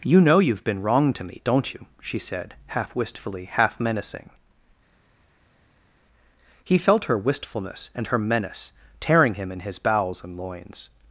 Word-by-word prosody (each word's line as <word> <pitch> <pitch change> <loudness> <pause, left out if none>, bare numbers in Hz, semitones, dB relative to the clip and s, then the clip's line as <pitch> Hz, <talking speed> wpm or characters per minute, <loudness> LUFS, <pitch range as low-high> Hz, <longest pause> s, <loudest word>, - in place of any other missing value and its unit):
"You 185 - +7
know 155 +1 +8
you've 120 - +2
been 105 -4 -2
wrong 130 +7 +3
to - - -9
me, 90 - -13
don't 130 +2 +1
you?" - - -14
she - - -5
said, - - -5
half - - -5
wistfully, 95 -3 -5
half - - +2
menacing. 115 -4 -3 2.3
He 185 - +4
felt 200 +4 +4
her 120 -4 +2
wistfulness 110 -5 -3
and 115 -4 -5
her 125 - +1
menace 110 -2 -2 0.3
tearing 155 -8 +5
him 95 -2 -7
in 90 -1 -10
his 95 -1 -8
bowels 100 -5 0
and 90 0 -12
loins. 90 -1 -9
110 Hz, 155 wpm, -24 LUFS, 95-135 Hz, 2.3 s, know